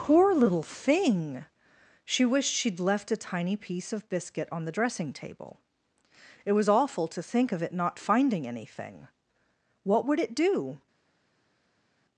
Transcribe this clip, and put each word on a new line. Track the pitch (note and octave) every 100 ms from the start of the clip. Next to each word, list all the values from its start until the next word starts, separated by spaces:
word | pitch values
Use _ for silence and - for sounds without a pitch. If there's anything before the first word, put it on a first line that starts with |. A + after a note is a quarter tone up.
Poor | - D#4+ G4
little | E4 A#3 F3
thing! | - - - E4 F4+ F#3 D#3 C3 - _ _ _ _ _
She | - -
wished | B3 C4+ -
she'd | - A#3+ F3
left | F3+ G3+ -
a | G#3+
tiny | - F3+ F3
piece | G#3 - F3+ -
of | G#3+ -
biscuit | F3+ - - D#3
on | E3+
the | D#3+
dressing | D#3+ A#3+ - D#3
table. | - - - - - _ _ _ _ _ _ - -
It | -
was | G#3 G#3
awful | G#3 C#4+ - D#3+
to | -
think | - A#3+ B3+
of | E3+
it | E3
not | F3+ F3 -
finding | - A3+ C#4 F#3+ B2
anything. | A#2+ G#2+ - G#2 F2+ - _ _ _ _ _ _ _
What | F#3+ A3 B3+
would | D4
it | -
do | A#3 F4 D#4 C3+ C#3+ _ _ _ _ _ _ _ _ _ _ _ _ _